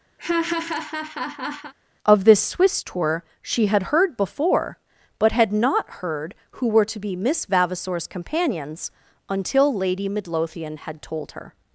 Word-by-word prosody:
Of 210 Hz, -2 st, +7 dB
this 220 Hz, -3 st, +9 dB
Swiss 380 Hz, +1 st, +2 dB
tour 165 Hz, -1 st, -2 dB, 0.2 s
she 225 Hz, -3 st, +1 dB
had 200 Hz, -2 st, +2 dB
heard 325 Hz, -, +2 dB
before, 280 Hz, -, 0 dB, 0.4 s
but 220 Hz, 0 st, +4 dB
had 225 Hz, -3 st, +3 dB
not 235 Hz, +6 st, +2 dB
heard 160 Hz, 0 st, -5 dB, 0.2 s
who 250 Hz, -, -3 dB
were 220 Hz, -1 st, +5 dB
to 215 Hz, +1 st, -7 dB
be 200 Hz, -2 st, -5 dB
Miss 250 Hz, -, -1 dB
Vavasor's 180 Hz, -2 st, 0 dB
companions 180 Hz, -, -3 dB, 0.4 s
until 270 Hz, +8 st, +2 dB
Lady 190 Hz, 0 st, -1 dB
Midlothian 165 Hz, -5 st, -4 dB
had 155 Hz, -1 st, -11 dB
told 160 Hz, -1 st, -7 dB
her. -, -, -14 dB
195 Hz, 130 wpm, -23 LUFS, 170-225 Hz, 0.4 s, this